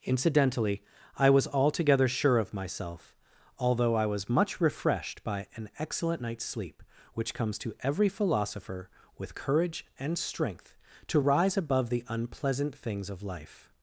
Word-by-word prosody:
Incidentally 130 -6 +2 0.4
I 135 0 +7
was 135 -1 +6
altogether 140 -1 +4
sure 125 0 +3
of 110 - -3
myself, 90 -3 -7 0.4
although 120 -2 +2
I 110 -1 +2
was 105 -1 -3
much 195 +12 +2
refreshed 160 -4 0
by 100 -1 -4
an 110 -2 -9
excellent 160 -1 -2
night's 115 -1 -5
sleep - - -7 0.3
which 115 0 -3
comes 110 -3 -2
to 110 -3 -6
every 185 +11 +3
philosopher 105 - -2 0.3
with - - -10
courage 160 +4 0
and 155 +6 -2
strength - - -4 0.3
to 150 - +4
rise 150 +7 +4
above 135 -9 +1
the 120 -1 -1
unpleasant 130 +5 -2
things 105 -7 -6
of 100 -1 -9
life. 90 -6 -10
125 Hz, 150 wpm, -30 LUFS, 105-145 Hz, 0.4 s, I